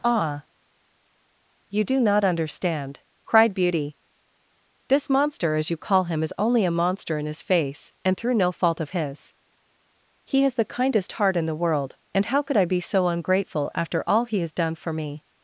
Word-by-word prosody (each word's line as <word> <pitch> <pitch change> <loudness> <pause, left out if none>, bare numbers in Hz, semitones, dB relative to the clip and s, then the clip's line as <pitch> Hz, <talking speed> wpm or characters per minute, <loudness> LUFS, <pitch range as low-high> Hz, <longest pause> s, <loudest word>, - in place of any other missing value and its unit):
'Ah, 165 -12 0 1.2
you 210 +1 +1
do 265 0 +1
not 210 -3 +3
understand!' 160 -4 -2 0.3
cried 225 -1 +6
Beauty. 170 -6 -1 0.9
'This 280 +2 +3
monster 270 - +1
as 155 +1 0
you 170 - -1
call 190 +2 +2
him 160 -2 -2
is 160 - -2
only 225 0 +3
a 175 - +1
monster 170 -2 -1
in 150 - -4
his 150 +1 -2
face, 155 -6 -1
and 185 0 +2
through 245 +1 -1
no 180 -4 +3
fault 170 -2 0
of 155 - -4
his. 150 -6 -5 0.9
He 270 -1 +2
has 270 -2 +2
the 230 -3 +1
kindest 245 -4 0
heart 195 -4 +1
in 165 - +1
the 160 -1 -2
world, 155 -5 -1 0.2
and 195 +1 +2
how 275 +4 +2
could 280 -4 -2
I 195 - +5
be 180 +1 0
so 185 -1 +1
ungrateful 170 -3 -1
after 170 - -2
all 225 +3 +3
he 220 -4 -2
has 165 -3 -4
done 165 -1 -1
for 165 0 -6
me!' 150 -1 -6
180 Hz, 185 wpm, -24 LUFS, 160-215 Hz, 1.2 s, cried